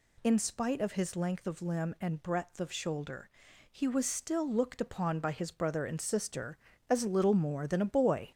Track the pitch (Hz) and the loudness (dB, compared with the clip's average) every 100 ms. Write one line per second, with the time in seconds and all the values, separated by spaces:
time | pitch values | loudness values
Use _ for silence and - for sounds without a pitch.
0 | _ - 233 226 - - 233 277 208 196 | _ -4 2 2 2 -2 -2 0 -2 -2
1 | 180 175 175 180 185 160 175 170 165 - | -2 -2 -2 -2 -4 -4 -2 -2 -2 -4
2 | 180 156 175 175 - - 170 - 170 147 | -4 -4 -2 -2 -2 -8 -6 -4 -4 -4
3 | 147 131 - _ - - _ - 269 254 | -6 -12 -14 _ -20 -20 _ -4 0 0
4 | 254 - - 330 302 220 254 - 220 - | 0 -4 -2 -2 2 0 0 -2 -6 -2
5 | 170 160 156 151 165 - 160 156 143 160 | 0 0 -2 -4 -8 -2 -2 0 -4 -4
6 | - 214 - - 117 156 - _ _ 247 | -2 -2 -2 -8 -10 -12 -20 _ _ 0
7 | 233 190 196 208 151 143 147 180 202 277 | 2 4 6 6 2 -2 0 0 2 4
8 | 247 127 92 | 4 4 -2